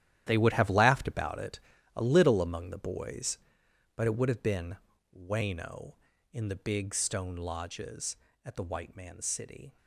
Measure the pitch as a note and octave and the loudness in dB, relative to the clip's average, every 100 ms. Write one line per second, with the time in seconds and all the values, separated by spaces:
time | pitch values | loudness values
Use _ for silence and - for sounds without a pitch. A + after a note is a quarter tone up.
0 | _ _ - A2 A2+ - G#2 G2 A#2 C3+ | _ _ 2 6 6 6 4 8 6 6
1 | - - D#2 - G2+ - _ _ _ - | 0 -4 -6 -6 -10 -12 _ _ _ -2
2 | A#2 E3 D#3+ G#2 E2+ E2+ F2+ F2+ F2+ - | 6 8 8 6 2 -4 -8 -8 -6 -6
3 | - - - - _ _ _ _ _ - | -8 -6 -8 -8 _ _ _ _ _ -2
4 | A#2 A2 C3 A2+ A2+ F#2+ E2+ F2+ _ _ | 0 2 0 0 0 -2 -4 -12 _ _
5 | _ - F2+ A2 G#2 E2+ - - - _ | _ -20 -4 -2 -2 -4 -8 -12 -14 _
6 | _ _ _ B2 G#2+ F#2+ - G#2 G2 - | _ _ _ -6 -4 -4 -2 -2 -2 -4
7 | - G2+ F#2 F2 E2+ E2 F2 - - - | -2 -4 -4 -6 -6 -6 -8 -10 -10 -8
8 | - - _ _ B2+ - F2 E2+ E2+ F#2+ | -10 -10 _ _ -12 -8 -6 -6 -8 -14
9 | F2+ F2 - - - - C#3 _ | -16 -8 -6 -6 -8 -14 -18 _